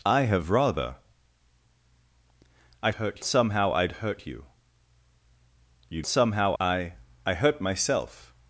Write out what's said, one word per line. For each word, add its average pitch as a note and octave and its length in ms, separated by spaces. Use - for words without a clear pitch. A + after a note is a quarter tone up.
"I B2 160
have F#2+ 280
rather. E2+ 460
I A2 100
hurt G#2+ 340
somehow G#2 500
I'd F2+ 180
hurt - 340
you." C2+ 200
"You D#2+ 180
somehow. G#2 540
I F2+ 340
I F#2+ 100
hurt D3 260
myself." F#2+ 760